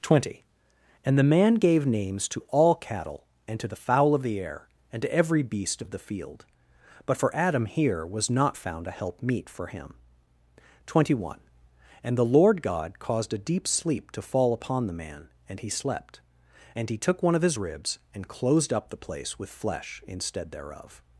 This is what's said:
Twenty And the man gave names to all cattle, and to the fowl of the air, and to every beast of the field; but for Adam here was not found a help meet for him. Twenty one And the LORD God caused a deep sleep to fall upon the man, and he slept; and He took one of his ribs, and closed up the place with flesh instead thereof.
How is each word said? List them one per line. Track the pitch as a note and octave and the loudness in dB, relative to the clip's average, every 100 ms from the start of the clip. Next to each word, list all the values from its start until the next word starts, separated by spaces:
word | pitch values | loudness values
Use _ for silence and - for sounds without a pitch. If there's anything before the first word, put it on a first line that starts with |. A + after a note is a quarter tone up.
Twenty | - D3+ - - _ _ _ _ _ _ | 6 4 4 -12 _ _ _ _ _ _
And | - C#3 | 2 4
the | |
man | C#3 D#3+ G#3 | 6 6 6
gave | A3+ F3+ D#3+ | 6 6 4
names | C#3 A2 F#2+ G2 - | 4 0 -2 -4 -6
to | - - | -8 0
all | C#3 E3 | 4 6
cattle, | E3+ - G#2 D#2+ D2 _ _ - | 4 -2 -6 -6 -12 _ _ -10
and | A2 | -6
to | G#2 | -6
the | |
fowl | G2 - B2+ D3 | -6 2 4 6
of | D3 | 4
the | B2+ G#2 | 0 -4
air, | F2 D2 - _ _ | -6 -10 -16 _ _
and | A#2 | -6
to | C#3 | -2
every | D#3+ E3 D#3+ | 0 2 2
beast | B2+ G#2+ F#2 - | 0 -4 -4 -6
of | F#2 | -10
the | F#2+ | -12
field; | - G2+ D2 - - _ _ _ - - | -8 -8 -8 -14 -20 _ _ _ -20 -12
but | - C3 | -4 0
for | C3+ | 0
Adam | C#3+ F3+ C#3 A2 | 2 0 0 -2
here | - C#3+ E2+ | 0 0 0
was | E2 G#2+ G#2+ | -4 -4 -2
not | B2 C#3+ - | 2 0 -2
found | - D#2+ F2 | -8 -6 -10
a | |
help | - F#2 - | -6 -8 -6
meet | B2 A#2 - | -4 -4 -4
for | - F2 | -12 -10
him. | F#2 C#2+ - _ _ _ _ _ _ - _ - | -10 -14 -18 _ _ _ _ _ _ -20 _ 0
Twenty | D#3+ D3 B2+ | 2 4 0
one | E2 - _ _ _ _ - - | -2 -12 _ _ _ _ -20 -12
And | A#2+ B2 | -4 0
the | |
LORD | A#2 C#3 G3+ F#3+ | 6 6 6 4
God | G2+ E2+ E2 - | -2 -4 -6 -8
caused | - A2+ G#2+ | -4 -2 -2
a | G#2+ | -6
deep | G2+ F3+ - | -2 -2 -2
sleep | - E3+ B2 - | -2 -2 -4 -4
to | - | -12
fall | - C3 B2 | -2 2 2
upon | A#2 - C3 A2 | 0 -2 -2 -2
the | E2+ | -6
man, | D#2+ D2 D2 _ - | -10 -14 -20 _ -14
and | F#2+ | -10
he | G#2 | -6
slept; | - C#3 F#2+ - - _ _ _ - - A#2 | -6 -4 -6 -10 -20 _ _ _ -20 -12 -8
and | A2+ | -6
He | A2 | -2
took | - F3+ | 0 2
one | F3 | 2
of | E3+ | 2
his | F3 C3+ | 0 -2
ribs, | F2+ D2 - - _ | -6 -6 -8 -10 _
and | G2+ F#2+ | -14 -12
closed | - B2+ D#3+ C#3 | -4 2 2 2
up | A2 - | -4 -4
the | - | -14
place | - D2 - - | -12 -10 -10 -10
with | F#2+ | -12
flesh | - G#2+ E2 - - - | -6 -6 -6 -10 -16 -14
instead | F#2 - G2 D#2+ | -10 -8 -8 -10
thereof. | D2+ D2 D2 - - _ | -12 -14 -16 -18 -20 _